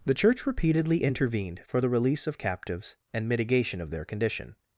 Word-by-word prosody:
The 135 - +2
Church 220 - +4
repeatedly 165 - +2
intervened 115 -10 0
for 125 - 0
the 130 - +2
release 130 +6 +2
of 155 - -5
captives 90 -1 -4 0.2
and 115 -1 -2
mitigation 120 -4 +1
of 80 -3 -8
their 80 -2 -6
condition. 110 0 -3
120 Hz, 175 wpm, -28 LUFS, 105-145 Hz, 0.2 s, Church